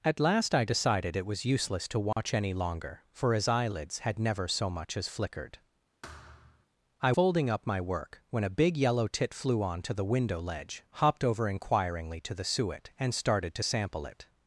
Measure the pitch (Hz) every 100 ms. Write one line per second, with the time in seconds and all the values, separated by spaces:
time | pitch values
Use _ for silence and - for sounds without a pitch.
0 | 160 156 151 220 - 147 107 - 135 101
1 | 87 90 92 101 120 135 - 92 - 113
2 | 104 107 - 113 101 92 87 85 73 -
3 | _ - 127 113 101 117 120 90 78 -
4 | 117 104 110 101 87 - 98 85 78 104
5 | - - 98 - 67 - _ _ _ _
6 | - - - - - _ _ _ _ _
7 | 131 127 185 170 131 107 - 98 90 87
8 | - - _ 120 98 95 170 160 131 120
9 | 110 - 123 - 135 117 95 85 - 104
10 | 98 127 117 85 87 78 71 - _ -
11 | 151 - 131 110 110 98 - 110 90 85
12 | 82 82 - 87 95 - 104 67 - _
13 | 131 - - 104 85 - - 113 98 80
14 | 69 - - _